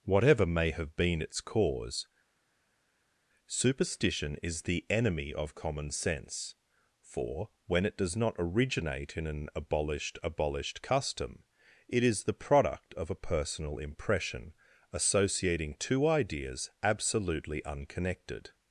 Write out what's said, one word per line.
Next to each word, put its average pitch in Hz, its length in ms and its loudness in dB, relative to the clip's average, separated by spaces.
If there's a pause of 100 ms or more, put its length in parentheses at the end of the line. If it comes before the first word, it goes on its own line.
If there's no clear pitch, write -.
Whatever 101 440 6
may 82 240 2
have 78 240 -6
been 85 260 2
its - 200 -6
cause, 64 640 -2 (1400)
superstition 101 960 0
is 82 220 -6
the 87 260 0
enemy 90 420 2
of 76 220 -6
common 73 360 -6
sense, - 640 -6 (480)
for, 67 480 -6 (160)
when 90 200 4
it 107 100 -2
does 87 200 0
not 113 220 0
originate 85 760 0
in 80 100 -4
an 76 300 -6
abolished 76 680 -2
abolished 73 600 -4
custom, - 600 -4 (440)
it 120 160 2
is 117 200 2
the 107 100 0
product - 640 2
of 85 140 -6
a 92 60 -2
personal 73 600 -2
impression, 73 760 -4 (400)
associating 87 840 2
two 135 300 0
ideas 82 640 -2 (120)
absolutely 92 800 0
unconnected. 71 880 -6 (200)